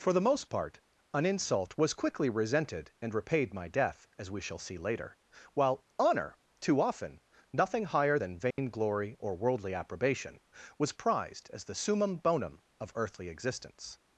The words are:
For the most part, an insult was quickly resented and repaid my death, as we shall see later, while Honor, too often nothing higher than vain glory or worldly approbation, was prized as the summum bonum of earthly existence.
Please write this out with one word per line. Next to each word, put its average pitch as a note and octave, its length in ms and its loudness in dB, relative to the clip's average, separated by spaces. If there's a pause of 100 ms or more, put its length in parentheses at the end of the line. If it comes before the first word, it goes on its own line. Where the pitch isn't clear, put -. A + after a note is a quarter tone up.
For F#3 120 2
the F#3 140 4
most C4+ 220 2
part, - 320 -4 (320)
an D3 140 2
insult C#3 500 0
was D#3 160 4
quickly A#3 340 0
resented A2 640 0 (120)
and A2 100 -4
repaid A2+ 400 0
my F2+ 140 -6
death, G#2+ 400 0 (100)
as F#2+ 140 -10
we G2+ 100 -6
shall - 160 -8
see F2+ 220 -10
later, G#2 360 -4 (380)
while C3 320 2 (140)
Honor, A#3+ 400 2 (200)
too C#3+ 220 4
often C3 400 -2 (320)
nothing F#3+ 300 2
higher D3 340 4
than F#2 240 0
vain B2+ 300 0
glory G#2 500 0
or G2 160 -2
worldly G2 400 0
approbation, F#2 640 -2 (400)
was D3+ 140 2
prized - 600 -2
as A2 120 -10
the C3 100 -8
summum G#3 440 0
bonum A#2 420 0 (180)
of A2 160 -10
earthly G2+ 340 -4
existence. - 720 -6 (180)